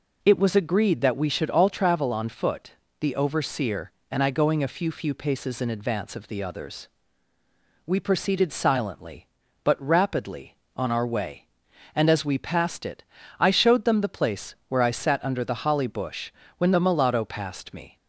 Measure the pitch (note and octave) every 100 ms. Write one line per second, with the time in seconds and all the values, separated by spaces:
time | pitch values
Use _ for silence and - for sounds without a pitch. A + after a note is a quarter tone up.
0 | _ _ G3 G3 F#3+ G3+ D#3+ F#3 G#3+ C#3
1 | C3 A#2+ D3+ - D3+ D#3 G3 - F3+ E3+
2 | C3 A2 A2+ - D3+ E2 - _ _ _
3 | D3+ - C#3+ D#3 C#3 - B2+ G2 E2 _
4 | _ C3+ C#3 C3+ D3+ D#3 C3+ - E3 -
5 | D3+ C3+ D3+ C3+ C3 A#2+ A#2+ A2 G#2+ G#2+
6 | G2 A2+ - G2+ F#2 E2+ C#2+ - - _
7 | _ _ _ _ _ _ _ _ - F#3+
8 | F#3+ F#3+ - F#3 F3+ - D#3+ C3+ G#2 D#2+
9 | E2 E2 _ _ _ _ - D3 C#3 E3+
10 | G3 D3 G2+ D2+ - _ _ - B2+ A#2
11 | A#2+ A#2 E2+ C#2+ _ _ _ _ - -
12 | D#3 D#3+ D3 C3+ - E3+ E3+ - F#2+ -
13 | _ - - - F3 G3 A#3 A#3+ A3 G#3+
14 | G3 - C3 G2+ - - _ B2+ A#2+ A#2
15 | - C#3 C3+ B2+ A#2+ A#2+ D3+ D3 B2+ G#2+
16 | E2+ - - _ - _ F3+ F#3 F#3 E3
17 | B2+ A#2 A2 G#2+ F#2+ - - E2 - _